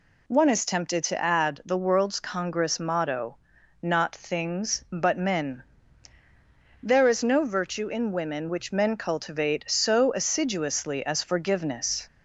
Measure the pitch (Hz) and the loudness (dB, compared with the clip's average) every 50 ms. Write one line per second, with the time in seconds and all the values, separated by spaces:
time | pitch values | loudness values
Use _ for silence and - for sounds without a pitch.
0 | _ _ _ _ _ _ 240 285 320 294 226 - - - 190 175 175 - 175 170 | _ _ _ _ _ _ 4 6 6 6 4 2 0 0 -2 -2 -2 0 -2 -2
1 | 160 - 180 - - 170 175 170 156 151 143 - - - 185 185 185 185 185 190 | 0 -2 -2 -2 0 2 4 4 2 2 -2 -6 -4 -2 -2 0 2 2 2 2
2 | 196 202 - - - - - 180 175 180 165 170 165 156 - - 165 165 165 170 | 2 0 -4 -8 -8 -6 -6 -4 -4 -2 0 0 0 0 -2 -4 -2 -2 0 0
3 | 165 147 131 123 117 117 123 - _ _ _ _ _ _ _ _ - 170 175 170 | 0 0 -2 -4 -6 -8 -10 -16 _ _ _ _ _ _ _ _ -2 0 2 2
4 | 165 - - - - - 180 170 165 170 175 185 214 220 - - - - 190 170 | 2 0 -2 -12 -8 -4 -4 -2 -2 -2 -4 -4 -4 -4 -4 -6 -6 -8 -4 0
5 | 156 180 160 - 180 196 190 165 147 139 131 127 - _ _ _ _ _ _ _ | 2 2 2 2 0 0 0 0 -2 -4 -6 -10 -14 _ _ _ _ _ _ _
6 | _ - - - _ _ - - _ _ _ _ _ _ - - - 208 254 269 | _ -20 -20 -20 _ _ -20 -20 _ _ _ _ _ _ -20 -12 2 4 6 6
7 | 262 247 233 - 233 233 254 294 320 240 190 190 180 - - 214 214 - - 226 | 8 6 4 4 2 2 4 4 2 2 0 -2 -2 -2 -4 -6 -6 -4 -2 -2
8 | 240 214 185 180 160 156 151 151 160 165 175 175 - - 196 190 208 220 220 214 | -2 0 0 -2 -2 -2 -4 -4 -4 -4 -4 -4 -4 -2 0 2 2 2 0 -2
9 | - 185 165 151 - - 151 156 151 151 151 151 - - - - - 226 220 233 | -2 -2 -2 -2 -4 -6 -4 -2 0 0 0 -2 -4 -4 -2 -2 2 2 4 4
10 | 254 269 - 190 175 - - 302 320 254 208 175 151 143 - - - 151 143 139 | 4 2 2 0 -2 -2 -2 0 -2 -2 -2 -2 -2 -2 -4 -4 -4 -4 -4 -4
11 | - 143 156 - - - 180 175 160 190 196 180 170 147 123 117 - - - - | -4 -2 -4 -4 -2 -2 -2 -2 0 0 -2 0 0 -4 -4 -4 -4 -4 -4 -6
12 | - - _ _ | -8 -12 _ _